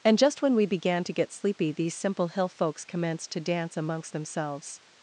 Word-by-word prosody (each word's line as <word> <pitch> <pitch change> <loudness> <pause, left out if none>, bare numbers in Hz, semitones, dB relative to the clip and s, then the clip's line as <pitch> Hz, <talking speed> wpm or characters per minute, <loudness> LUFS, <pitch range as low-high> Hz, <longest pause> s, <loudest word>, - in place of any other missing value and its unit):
And 220 -1 +8
just 275 +5 +5
when 275 -3 +5
we 215 -2 +6
began 180 -3 +1
to 195 - -5
get 165 -1 0
sleepy 195 -6 0
these 165 +2 -2
simple 190 -2 -1
hill 185 +1 0
folks 170 -4 -2
commenced 170 -3 -3
to 180 - -3
dance 170 +1 -2
amongst 160 0 -4
themselves. 155 -2 -6
175 Hz, 205 wpm, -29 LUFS, 165-195 Hz, -, And